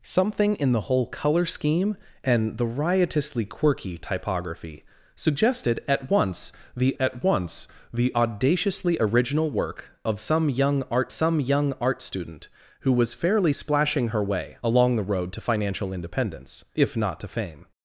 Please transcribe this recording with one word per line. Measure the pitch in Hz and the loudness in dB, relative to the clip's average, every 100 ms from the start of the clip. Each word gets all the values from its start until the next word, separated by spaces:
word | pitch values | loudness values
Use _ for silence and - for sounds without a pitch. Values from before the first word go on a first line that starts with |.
Something | - - 196 - 208 | 2 2 2 2 0
in | 208 135 | 2 2
the | 120 | 2
whole | - 131 | 2 0
color | 120 - 151 165 | 0 -2 0 2
scheme | 175 - 151 160 202 208 - - | 0 0 0 0 0 -4 -12 -6
and | 131 120 110 113 | 0 2 2 0
the | |
riotously | 120 120 160 190 175 156 - 123 | -2 0 0 2 2 0 -2 -4
quirky | 107 - 151 135 95 85 | -4 2 2 2 -4 -8
typography | - 95 - 92 87 82 82 78 - - _ | -6 -4 -2 -2 -4 -8 -10 -14 -20 -20 _
suggested | - - 143 220 247 123 117 - | -2 0 2 2 2 -2 -2 -2
at | 139 131 | -2 2
once | 202 98 175 - - - | 2 2 -2 -6 -10 -16
the | - 131 - | -2 -2 2
at | 131 123 | -2 0
once | 190 135 87 - - - - | 0 0 -2 -6 -10 -18 -8
the | 117 123 | -2 0
audaciously | 120 117 104 131 180 202 - 175 175 | 2 0 0 0 2 0 0 0 0
original | 107 117 123 147 156 | 2 2 2 0 0
work | 110 82 - - _ | -2 -4 -8 -18 _
of | 113 104 | -4 -2
some | - 160 156 | 0 2 2
young | 123 139 143 - | 2 0 0 0
art | 120 127 | -2 -2
some | - 160 160 | 0 0 0
young | 127 139 147 - | 2 2 0 0
art | 123 131 | -2 -2
student | - 95 82 80 - - - _ | -4 -6 -6 -12 -18 -20 -20 _
who | 131 | 2
was | 123 120 | 4 2
fairly | - 170 214 175 | 2 0 2 2
splashing | 139 - 147 147 147 117 | 2 0 0 2 0 0
her | 107 | 0
way | 101 95 73 - | 0 -2 -4 -4
along | 117 120 123 117 | 2 4 4 2
the | |
road | 95 95 90 | 0 -2 -2
to | - | -4
financial | - 110 101 95 98 | -2 0 0 -2 -4
independence, | 92 85 - 110 76 67 - - - | -4 -4 -4 -4 -6 -10 -12 -8 0
if | 135 117 | 0 2
not | 104 80 | -4 -4
to | - | -8
fame. | - 95 76 - _ | -6 -6 -10 -20 _